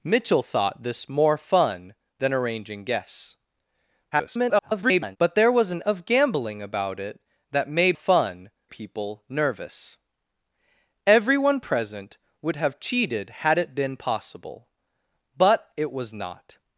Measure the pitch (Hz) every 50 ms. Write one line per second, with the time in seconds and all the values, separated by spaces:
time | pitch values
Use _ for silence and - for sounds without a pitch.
0 | _ 147 208 247 - - 185 139 120 - - 117 101 98 - - 117 120 117 -
1 | - - 135 143 151 151 151 147 - - 196 185 160 117 98 90 90 92 - _
2 | _ _ _ _ 135 135 135 131 123 120 113 110 101 107 107 101 98 107 120 104
3 | 95 - - - - - - _ _ _ _ _ _ _ _ _ _ _ _ _
4 | _ _ - 147 - - - 233 247 247 233 208 _ - 220 196 185 254 190 180
5 | - 98 95 _ 175 170 - 214 220 240 247 240 226 180 180 170 - 202 208 180
6 | 170 - 233 254 285 277 190 143 117 107 107 104 104 101 104 101 98 98 95 98
7 | 98 104 - - _ _ _ _ _ _ - 143 - 139 147 165 180 185 175 -
8 | - - 185 165 123 101 90 90 92 95 _ _ _ _ - - 110 98 _ 110
9 | 104 101 107 104 _ _ 131 147 151 139 110 92 87 - - - - - - _
10 | _ _ _ _ _ _ _ _ _ _ _ _ _ _ _ _ _ _ _ _
11 | _ 196 208 233 208 233 277 277 277 277 285 262 - - 147 120 113 104 104 104
12 | 98 101 - _ _ _ _ _ - 156 156 143 160 139 131 _ - - 247 247
13 | 233 143 117 104 95 - - - - 156 160 170 170 151 131 143 139 135 135 -
14 | - 131 113 104 - - - 90 - - - - _ _ _ _ _ _ _ _
15 | _ _ _ _ _ _ _ 135 185 196 226 220 - _ _ - 151 143 135 131
16 | 123 107 110 104 98 90 90 - _ - - _ _ _ _